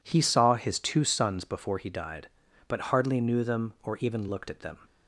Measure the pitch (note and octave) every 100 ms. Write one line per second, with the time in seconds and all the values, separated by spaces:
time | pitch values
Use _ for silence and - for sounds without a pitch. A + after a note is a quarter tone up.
0 | - E3 D3+ C3+ A#2+ A#2+ - - - D#3
1 | D3 - A2 F#2+ - G2 - F#2+ G2+ F#2
2 | D#2+ D#2 - _ _ _ _ A2+ - C3
3 | C3 C3 A#2 A#2+ A#2+ A#2 A2+ - - G#2+
4 | A#2+ A2+ G2+ G2 - - - D#2 - _